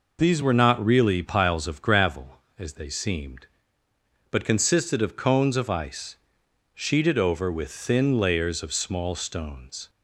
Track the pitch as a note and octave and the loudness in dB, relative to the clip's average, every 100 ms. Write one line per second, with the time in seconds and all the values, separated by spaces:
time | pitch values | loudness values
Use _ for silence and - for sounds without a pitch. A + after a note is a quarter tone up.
0 | _ - E3 E3 C3+ A#2+ A#2+ A#2+ G#2+ B2+ | _ 0 2 2 2 6 6 4 4 4
1 | A2 F2+ F2 G#2 F2+ E2 D#2 D2+ - G#2 | 4 2 0 2 2 0 -4 -6 2 4
2 | F#2 D2 C2 - _ - E2+ - D2 - | 4 0 -18 -20 _ -14 -14 -12 -10 -6
3 | G#2+ E2+ C2+ B1+ - _ _ _ _ _ | -4 -6 -8 -16 -20 _ _ _ _ _
4 | _ _ _ A2 - G#2+ - E3+ - A#2 | _ _ _ -4 0 0 2 0 0 -2
5 | G#2 - C3 C3 C#3 B2+ A#2 F2 D2 - | -4 -2 2 2 2 -2 -2 -4 -6 -12
6 | - - _ _ _ _ _ - - D3 | -16 -18 _ _ _ _ _ -12 -2 0
7 | D#3+ C3 F#2 E2 F#2 D#2+ D2 - - B2 | 2 2 0 0 -4 -4 -8 -10 -2 2
8 | C#3 B2 F#2+ E2+ E2+ E2 D#2+ - - F2+ | 2 2 2 2 0 -4 -6 -8 -6 -4
9 | F2 E2+ - F2+ D#2 C2+ B1+ - - _ | -4 -6 -8 -8 -8 -12 -16 -16 -18 _